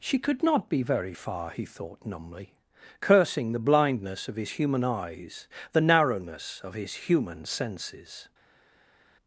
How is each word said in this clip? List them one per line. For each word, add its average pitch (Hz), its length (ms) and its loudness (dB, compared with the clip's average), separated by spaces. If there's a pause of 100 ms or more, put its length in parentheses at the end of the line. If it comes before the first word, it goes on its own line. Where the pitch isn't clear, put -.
She - 140 0
could 262 240 0
not 311 260 2
be 139 140 2
very 110 320 0
far, 87 380 -6
he 107 160 -6
thought - 400 -12
numbly, 85 480 -10 (480)
cursing 160 500 6
the 117 140 -2
blindness 131 640 2
of 107 80 -6
his 107 140 -6
human 139 300 0
eyes, 92 680 -6 (240)
the 160 80 6
narrowness 131 840 2
of 95 120 -10
his 104 180 -8 (160)
human 90 380 0
senses. - 800 -10 (1000)